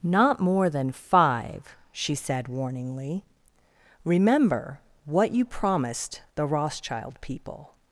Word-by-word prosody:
"Not 220 +10 +4
more 185 0 +3
than 135 -4 -2
five," 140 - +2 0.2
she 150 - -2
said 135 -3 -4
warningly. 130 +6 -6 0.8
"Remember 195 - +3 0.2
what 190 +9 +2
you 245 +1 +2
promised 185 - -3
the 150 - 0
Rothschild 150 0 -4
people." - - -13
155 Hz, 105 wpm, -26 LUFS, 135-190 Hz, 0.8 s, Not